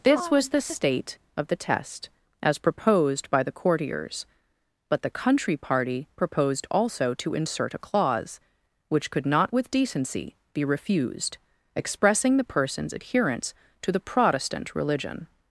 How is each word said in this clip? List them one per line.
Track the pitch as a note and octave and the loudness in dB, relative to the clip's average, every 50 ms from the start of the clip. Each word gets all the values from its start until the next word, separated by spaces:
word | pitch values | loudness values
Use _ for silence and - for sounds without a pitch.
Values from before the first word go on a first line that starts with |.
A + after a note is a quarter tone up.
| - | 6
This | C4 D4 C#4 F4+ E4+ | 6 4 4 4 2
was | D4+ C#4 C4+ C4+ | 2 2 2 2
the | - D4 | -2 -2
state | - - E4 - - C#3+ C3 B2+ - - - _ _ _ _ | -2 -2 -6 -2 0 0 0 0 -4 -8 -16 _ _ _ _
of | - D3 | -6 -2
the | - F3 | -2 -4
test, | - - - C3+ - - - - - - - _ _ _ _ _ _ | -4 0 -2 -2 -2 -2 -10 -16 -16 -16 -18 _ _ _ _ _ _
as | - - D3 | 0 0 0
proposed | - - E3+ D#3+ - - A3 G#3+ F#3 D3+ C#3 C#3 - - - | 2 0 -2 -2 2 2 4 4 4 4 2 0 -2 -2 0
by | - C3+ C3 | 0 0 0
the | - | 0
courtiers; | - - - F#3 E3+ D#3 D#3 C3 - D2+ - - - - - _ _ _ _ _ _ _ _ _ _ _ _ _ | -6 0 2 2 2 2 0 -4 -6 -6 -8 -8 -10 -12 -14 _ _ _ _ _ _ _ _ _ _ _ _ _
but | D3+ - - | -2 -2 -2
the | C3+ | -6
country | _ - - B3+ C4+ C#4+ - - D#3+ | _ 0 2 2 2 2 2 -2 -2
party | - - - C#3 C3 B2 B2+ B2+ B2+ D3 _ _ | -2 -2 0 0 0 0 0 -4 -6 -6 _ _
proposed | - F#3 E3+ - D#3+ C#3+ C#3 C#3 C3+ - - | -4 -4 -2 0 0 2 2 0 -2 -4 0
also | - F#3 A3+ A#3 - - C3+ B2 B2 | 0 2 2 0 -2 -2 -2 -2 -2
to | - - E3 - | -2 -4 -4 -2
insert | - D#3+ - - - B2 B2+ - | -2 -2 -4 -2 -4 -4 -4 -4
a | |
clause, | - - - - G#3 F3+ C#3 A#2+ G#2+ - - - - _ _ _ _ _ _ _ _ _ _ | -10 -8 -2 0 2 2 2 2 0 -4 -8 -14 -18 _ _ _ _ _ _ _ _ _ _
which | D#3 D3 - - | 0 0 0 0
could | - D3+ C3 | -4 -2 0
not | C#3 D3 D#3 F#3 - - | 2 4 4 2 2 0
with | B3+ B3+ - | -2 -2 0
decency | - C4 C4+ B3 - C#3+ C3 - - F#2 D2 - _ _ _ _ _ | 0 0 0 0 0 -4 -4 -2 -4 -6 -6 -8 _ _ _ _ _
be | D3 D3 | -2 0
refused, | C#3 C#3+ C#3+ - - G3+ E3 B2+ G#2+ - - - - - - _ _ _ _ _ _ _ | 0 0 -2 0 0 0 0 0 -2 -4 -6 -6 -8 -8 -10 _ _ _ _ _ _ _
expressing | - - - - _ - G3+ G#3+ - - B3+ C4 | -6 -6 -6 -2 _ 4 4 4 4 2 2 2
the | C4+ B3 | 2 0
person's | - - D3 C3+ C3+ - - - - - | 0 0 0 0 0 -2 -6 -6 -6 -8
adherence | - - - - B3+ A#3 D3+ A#2+ - - - - _ _ _ _ _ - | -10 -8 0 0 2 2 2 -2 -2 -6 -10 -12 _ _ _ _ _ -4
to | - | -2
the | F3+ F#3+ | -2 -2
Protestant | _ - - B3 A#3+ F3+ D3+ C3 - - - D#3 - - - | _ 0 2 4 4 4 2 0 -4 -4 -6 -6 -6 -6 -4
religion. | D#3 D3+ D3 D3 C#3 - - - - E3 _ _ _ _ _ | -4 0 0 -2 -2 -4 -8 -10 -12 -14 _ _ _ _ _